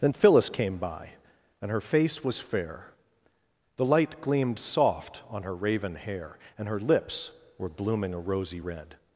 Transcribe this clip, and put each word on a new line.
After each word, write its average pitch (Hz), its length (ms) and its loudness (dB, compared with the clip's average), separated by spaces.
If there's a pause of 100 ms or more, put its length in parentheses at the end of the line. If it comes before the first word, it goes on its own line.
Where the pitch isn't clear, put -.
Then 143 120 4
Phyllis 165 360 8
came 98 280 -4
by, 82 340 -8 (500)
and 101 100 -6
her 110 100 0
face 156 440 0
was 127 140 -2
fair, - 540 -6 (840)
The 131 80 2
light 151 360 2
gleamed 135 380 0
soft - 720 0
on 104 140 -8
her 92 120 -6
raven 98 420 -2
hair; 90 420 -8 (180)
And 107 100 -8
her 104 140 -4
lips - 500 0 (280)
were 92 100 -6
blooming 101 460 -2
a 87 40 -6
rosy 90 420 -4
red. 82 380 -10 (180)